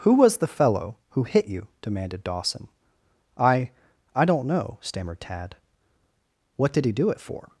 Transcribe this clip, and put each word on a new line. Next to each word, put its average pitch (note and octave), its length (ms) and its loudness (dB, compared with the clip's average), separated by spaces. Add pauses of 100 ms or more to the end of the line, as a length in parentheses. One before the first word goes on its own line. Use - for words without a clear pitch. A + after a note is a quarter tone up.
"Who A#3 140 6
was B3+ 220 6
the D#3+ 100 -2
fellow G#2 500 0 (120)
who C3 140 -2
hit - 240 0
you?" G2+ 200 -10 (140)
demanded F#2+ 420 -6
Dawson. - 460 -8 (680)
"I B2+ 340 2 (440)
I C#3+ 100 4
don't D#3 220 0
know," D#3+ 340 -4
stammered F2 400 -10
Tad. F2+ 340 -10 (1000)
"What C#3 180 0
did C#3+ 120 0
he A#2 60 2
do C#3 200 0
it - 80 -6
for?" - 300 -14 (100)